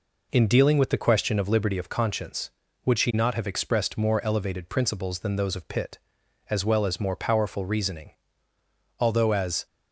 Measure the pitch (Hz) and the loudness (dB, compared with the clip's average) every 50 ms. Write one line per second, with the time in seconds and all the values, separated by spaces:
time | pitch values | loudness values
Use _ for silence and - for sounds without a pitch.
0 | _ _ _ _ _ _ - 127 113 101 117 127 139 147 151 147 135 - - - | _ _ _ _ _ _ 2 2 4 6 6 6 6 6 6 4 2 2 0 0
1 | - - 113 107 - - 113 104 95 98 110 110 101 104 98 92 87 - - - | 4 4 4 4 2 0 -2 0 0 2 0 0 2 0 -2 -4 -6 -6 -2 -2
2 | 117 107 - - 90 - - - - - _ _ _ _ _ _ _ 127 120 - | -2 -2 -2 -6 -10 -10 -10 -12 -12 -12 _ _ _ _ _ _ _ 0 0 2
3 | - 123 110 110 113 123 120 117 101 101 95 - - _ 117 107 - - - 110 | 0 0 0 0 0 0 -2 -2 -4 -4 -6 -6 -2 _ 0 0 0 -2 -2 -2
4 | 107 107 110 110 - 110 107 107 95 98 92 90 85 _ - 131 127 - 110 92 | 0 2 0 0 0 0 -2 0 -2 -2 -4 -4 -8 _ -2 -2 -2 -2 -2 -4
5 | 95 92 92 - - 101 101 98 101 98 92 92 - _ - 117 90 - - _ | -4 -6 -6 -4 -4 -2 0 0 0 -2 -2 -6 -10 _ -4 -4 -4 -4 -10 _
6 | _ _ _ _ _ _ _ _ _ - 107 101 92 107 110 107 104 95 90 - | _ _ _ _ _ _ _ _ _ -4 -4 -2 0 0 2 2 0 -2 -2 -2
7 | 107 95 92 - - - 113 110 107 101 - 101 95 92 107 107 98 92 87 78 | -2 -4 -4 -4 -2 0 2 2 0 -2 -4 -6 -4 -2 -2 -2 -2 -4 -6 -8
8 | 76 - _ _ _ _ _ _ _ _ _ _ _ _ _ _ _ _ _ _ | -14 -18 _ _ _ _ _ _ _ _ _ _ _ _ _ _ _ _ _ _
9 | 123 117 107 117 113 110 104 101 95 90 90 - - _ _ _ _ _ | -2 0 2 2 2 2 2 0 0 -2 -4 -6 -8 _ _ _ _ _